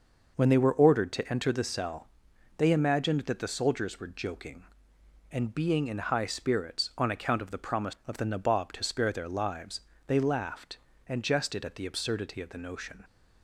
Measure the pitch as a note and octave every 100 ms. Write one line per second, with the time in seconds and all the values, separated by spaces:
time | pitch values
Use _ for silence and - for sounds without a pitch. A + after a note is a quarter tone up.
0 | _ _ _ - C3 C3 C3 - D3+ C3
1 | F#2 - - B2 C3 B2 A#2 - F2 D#2+
2 | - _ _ _ - - D#3+ D#3+ D3 C#3+
3 | D3+ D3+ C3 A#2+ G#2+ - C3+ B2+ G2 -
4 | F2+ - F#2+ E2+ E2 F2 - - _ _
5 | - - - C3+ A#2 C#3+ E3 D#3 C#3 G#2
6 | - A#2+ G#2 - B2+ A#2 E2 - - -
7 | B2 G#2 - A#2 G2+ - - A2+ G2 -
8 | - A2 A2 G2+ G#2+ G#2+ F2+ - - -
9 | A2 F#2+ E2+ F#2+ G#2 E2 F2 - _ _
10 | - C3+ C3+ C3+ F2+ - - - _ _
11 | - B2+ A#2 C#3+ - G#2 F2 - F#2 -
12 | - A2 F#2+ - E2+ F2+ F2+ F2+ - -
13 | - _ _ _